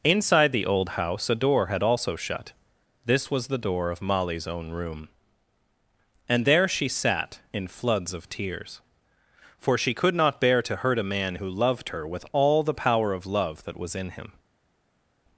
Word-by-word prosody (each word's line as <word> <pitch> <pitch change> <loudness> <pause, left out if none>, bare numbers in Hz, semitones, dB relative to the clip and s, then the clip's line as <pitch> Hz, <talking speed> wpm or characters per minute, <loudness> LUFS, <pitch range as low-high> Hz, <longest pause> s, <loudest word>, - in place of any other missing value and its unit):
Inside 160 -3 +6
the 120 -7 0
old 95 -2 +1
house 85 +4 -3
a 120 - +4
door 135 +4 +2
had 95 -1 -2
also 120 +2 +1
shut. - - -7 0.5
This 130 +3 +2
was 130 -3 -2
the 135 -2 -2
door 90 -5 -2
of 85 - -8
Molly's 90 -4 -2
own 85 -1 -7
room. 80 -2 -8 1.2
And 120 -1 +2
there 165 +7 +7
she 150 -6 0
sat, 125 - -1
in 95 -3 -4
floods 95 -2 -2
of 90 +1 -11
tears. 95 -3 -8 0.8
For - - +1
she 130 - +1
could 180 +8 +2
not 155 -4 +2
bear 125 -2 +5
to - - -4
hurt 130 -1 +1
a 115 - +1
man 95 -2 -2
who 95 +2 -7
loved 120 +6 0
her - - -7
with 90 +2 -8
all 145 +2 +4
the 155 0 0
power 110 -7 +1
of 90 -1 -7
love 95 -5 -3
that - - -10
was 90 +2 -7
in 95 -1 -6
him. - - -14
105 Hz, 185 wpm, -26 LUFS, 90-130 Hz, 1.2 s, there